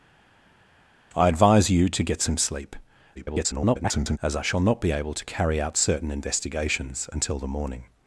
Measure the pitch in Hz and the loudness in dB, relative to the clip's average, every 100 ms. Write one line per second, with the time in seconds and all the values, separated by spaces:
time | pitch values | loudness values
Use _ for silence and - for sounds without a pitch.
0 | _ _ _ _ _ _ _ _ _ _ | _ _ _ _ _ _ _ _ _ _
1 | _ 82 90 82 104 107 95 87 92 - | _ 2 4 6 8 8 6 4 4 0
2 | 82 80 - 78 - 71 71 - - _ | -2 -2 -2 -2 -2 -4 -10 -16 -18 _
3 | _ - 65 76 73 69 98 123 90 76 | _ -14 -6 -4 -2 0 0 0 0 -2
4 | 71 78 76 71 - 90 95 117 90 73 | -2 -2 -2 -2 -2 2 2 2 0 -2
5 | 76 76 - - 85 78 73 - - 80 | -4 -8 -10 -2 0 0 -2 0 0 0
6 | 78 71 69 - 67 76 78 - 65 64 | -2 -4 -4 -4 -4 -4 -2 -2 -4 -10
7 | - 76 - 71 67 71 71 64 - _ | -8 -4 -4 -4 -4 -4 -4 -8 -14 _